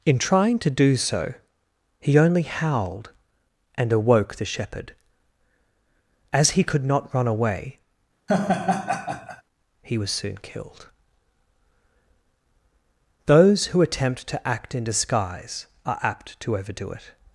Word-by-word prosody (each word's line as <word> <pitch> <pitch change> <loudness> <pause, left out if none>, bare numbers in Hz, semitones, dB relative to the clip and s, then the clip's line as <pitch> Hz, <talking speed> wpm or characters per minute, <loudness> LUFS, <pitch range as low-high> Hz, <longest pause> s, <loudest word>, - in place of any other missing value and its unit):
In 150 -5 +4
trying 190 - +3
to 155 - 0
do 135 0 +4
so, 115 - -2 0.6
he 145 0 +4
only 170 +3 +5
howled, 135 - -4 0.6
and 120 -2 -1
awoke 110 -2 +3
the - - -5
shepherd. - - -8 1.4
As 145 +1 +6
he 190 - +3
could 150 -5 -1
not 140 +1 -1
run 125 -2 +1
away, 115 +3 -3 2.0
he 120 - -5
was 100 -3 -3
soon - - -4
killed. - - -16 2.4
Those 180 +6 +7
who 180 - +2
attempt 130 -5 -1
to - - -6
act 120 +1 -4
in 125 -3 -4
disguise 110 -4 -2 0.2
are - - -4
apt - - -5
to 110 -3 -3
overdo 95 0 -10
it. - - -16
130 Hz, 120 wpm, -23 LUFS, 115-155 Hz, 2.4 s, Those